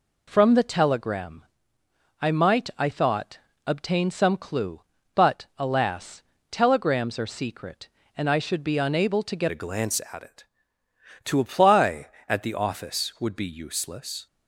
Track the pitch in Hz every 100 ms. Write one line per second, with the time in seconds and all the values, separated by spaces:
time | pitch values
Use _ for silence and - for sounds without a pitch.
0 | _ _ _ 208 214 240 226 180 156 127
1 | 113 101 87 82 _ _ _ _ _ _
2 | _ _ 151 156 170 233 - - 143 -
3 | 139 107 - - _ _ - 143 - 180
4 | 180 - 185 190 - 143 95 80 _ _
5 | _ - 170 - - - 135 131 113 90
6 | - - _ _ _ - 240 262 160 131
7 | 117 117 113 - 123 - 95 - - _
8 | _ - 147 151 - 175 147 147 139 156
9 | 202 202 208 180 165 76 87 101 113 -
10 | - - - _ _ _ _ _ _ _
11 | - - - 143 120 - 190 208 113 78
12 | 71 - - 104 117 104 101 98 82 -
13 | - _ 117 95 95 80 78 - - 85
14 | - - - _